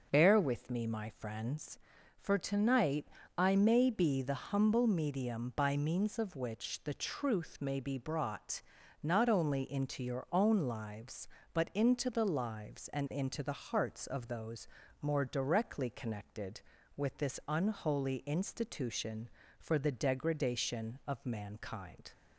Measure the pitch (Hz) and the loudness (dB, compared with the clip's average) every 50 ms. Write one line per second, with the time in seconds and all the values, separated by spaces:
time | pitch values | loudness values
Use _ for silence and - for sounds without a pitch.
0 | _ _ - 147 160 190 214 220 170 135 120 - - - 120 120 117 113 113 110 | _ _ 6 8 8 8 8 6 6 2 0 -2 -4 -4 -2 -2 0 -2 -2 -2
1 | 107 110 - _ - 107 107 110 110 120 143 151 - - - - - - - - | -4 -6 -8 _ -8 -6 -4 -2 -2 -2 -2 -4 -6 -12 -16 -20 -20 -20 -20 -20
2 | - - _ - - - 202 190 - - 208 202 208 233 254 254 185 143 139 151 | -20 -20 _ -10 0 0 0 0 2 -2 0 2 2 4 4 4 4 2 2 0
3 | - - - - - - _ - 185 190 196 196 202 220 226 247 254 262 214 - | -4 -6 -18 -20 -20 -10 _ 2 2 4 6 6 6 6 6 6 4 4 4 4
4 | 180 151 135 135 127 127 139 - - - - 202 214 220 214 233 247 233 196 165 | 4 4 4 2 0 0 -2 -4 -4 -2 2 4 4 4 4 4 4 4 2 2
5 | 156 147 131 135 127 120 117 113 120 123 - - 143 139 143 143 147 156 165 185 | 0 0 -2 -2 -2 -2 -2 -2 -4 -4 0 0 2 2 2 2 0 2 2 2
6 | 208 208 - - 220 190 - 139 127 117 110 - - - - - _ 151 147 _ | 0 0 0 -2 -4 -4 -2 -4 -4 -4 -4 -6 -8 -8 -8 -6 _ -6 -4 _
7 | - - - - - 277 240 180 160 - - - 143 139 139 135 127 139 135 127 | -6 -6 -4 -2 0 2 2 2 0 -4 -8 -6 -4 -2 -2 -2 -2 -2 -4 -4
8 | - - 160 160 135 110 107 - _ - - - - - - - - - - _ | -4 -4 -2 -2 -2 -2 -4 -6 _ -8 -10 -10 -10 -16 -20 -20 -20 -20 -16 _
9 | - 151 175 202 240 233 220 185 160 151 143 135 131 - - 135 135 127 - - | -2 0 2 2 4 4 4 2 2 2 0 0 -2 -2 -2 -2 -2 -2 -4 -6
10 | 127 123 123 127 - _ - 180 202 220 226 202 151 127 113 107 107 107 104 107 | -4 -4 -4 -6 -4 _ 2 4 4 6 4 4 2 0 -2 -4 -6 -8 -10 -10
11 | 113 123 - - - - - - - - - 170 165 - - 202 220 247 254 247 | -12 -14 -14 -14 -14 -16 -18 -20 -20 -4 -2 -2 -2 0 2 4 4 4 4 4
12 | - 254 226 226 220 202 160 135 123 117 110 107 107 110 120 - - - - 143 | 0 -2 0 2 2 2 2 0 -2 -2 -4 -8 -10 -12 -12 -14 -14 -6 -4 -4
13 | 143 135 - - 135 131 - - 131 - 143 - - - - 220 143 113 - - | -4 -2 -2 -2 -2 -2 -2 -4 -4 -4 -6 -6 -8 -2 0 0 0 0 -2 -10
14 | - - - 131 117 117 123 113 113 110 117 113 - - - - - - - _ | -8 -6 -6 -6 -4 -4 -6 -6 -6 -8 -10 -10 -12 -16 -18 -20 -20 -20 -12 _
15 | - 147 147 143 139 127 - 139 135 135 160 208 233 - - - 135 120 - - | -2 0 2 2 0 0 -2 -2 0 2 2 0 0 -2 -4 -4 -4 -4 -6 -6
16 | - 117 107 104 - _ _ 110 101 95 - - - - - - _ _ - - | -6 -4 -4 -6 -8 _ _ -8 -8 -8 -8 -12 -18 -20 -20 -20 _ _ -6 -4
17 | 143 135 - - 147 135 - - - - 151 160 185 214 208 - - 156 147 143 | -4 -4 -2 -2 -4 -4 -4 -8 -6 -4 -2 0 0 0 -2 -2 -2 0 0 0
18 | 135 135 135 127 - 143 147 175 190 - - - 226 - - - 127 120 - - | 0 -2 -2 -4 -4 -2 -2 -2 -2 -4 -4 -6 -6 -6 -4 -4 -4 -4 -2 -4
19 | - 113 110 110 117 - - - - - - _ - - 160 147 135 151 131 110 | -6 -6 -6 -6 -8 -10 -14 -20 -20 -20 -20 _ -4 -2 0 2 2 0 -2 2
20 | - 135 131 131 - 165 160 147 143 123 123 - - - 120 113 110 113 120 - | 0 0 0 2 0 -2 0 2 0 0 0 -2 -2 -4 -4 -4 -4 -6 -6 -8
21 | - - 135 - - 127 113 107 104 104 104 - - - - 101 92 85 - - | -6 -6 -6 -4 -4 -4 -4 -4 -6 -8 -8 -10 -8 -8 -8 -8 -10 -12 -16 -16
22 | - - - - - - - | -18 -18 -18 -20 -20 -20 -20